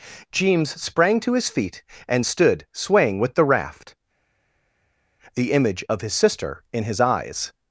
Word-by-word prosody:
Jeems 170 -5 +1
sprang 185 +9 +3
to 245 +3 -1
his 250 - 0
feet 95 - -5 0.2
and 125 -1 +1
stood - - +2
swaying 95 - +2
with 125 +1 -2
the 165 - +6
raft, 135 -3 -1 1.4
the 125 +2 -1
image 120 -10 +1
of 110 - -3
his 110 -2 -6
sister 215 -2 0
in 115 -2 -3
his 110 -2 -5
eyes. - - -1
135 Hz, 150 wpm, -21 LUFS, 115-185 Hz, 1.4 s, the